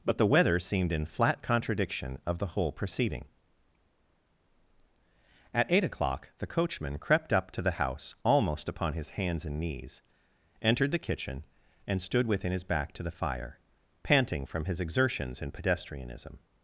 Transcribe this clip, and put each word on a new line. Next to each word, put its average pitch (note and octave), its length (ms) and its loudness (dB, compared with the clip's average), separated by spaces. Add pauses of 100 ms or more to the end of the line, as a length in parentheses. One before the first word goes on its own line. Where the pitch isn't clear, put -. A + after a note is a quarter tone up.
But A2+ 140 0
the A2+ 80 8
weather A2 340 6
seemed F2+ 320 2
in D#2 140 2
flat - 380 0
contradiction G2 840 -2
of E2+ 120 0
the F#2+ 100 -2
whole E2+ 240 0
proceeding. D#2+ 540 -4 (2250)
At A#2 160 2
eight F3+ 140 4
o'clock - 540 -2
the - 80 -4
coachman D2+ 520 -2
crept D#3+ 340 0
up F#2+ 200 2
to F#2 100 -6
the F2+ 100 2
House - 420 -4 (100)
almost A2+ 440 2
upon D#2+ 260 -2
his D#2 160 -6
hands F2 340 -2
and D2 160 -4
knees, C#2+ 420 -6 (600)
entered B2+ 300 2
the - 120 -2
kitchen, C#2 400 -4 (440)
and F#2+ 120 2
stood B2 280 0
within F#2 240 0
his F#2 120 -2
back D2 300 -2
to - 80 -10
the E2 80 -2
fire, B1 480 -6 (460)
panting B2 420 2
from D#2 200 -4
his F2 140 -2
exertions E2 640 0
in C#2+ 100 -4
pedestrianism. C#2+ 880 -4 (260)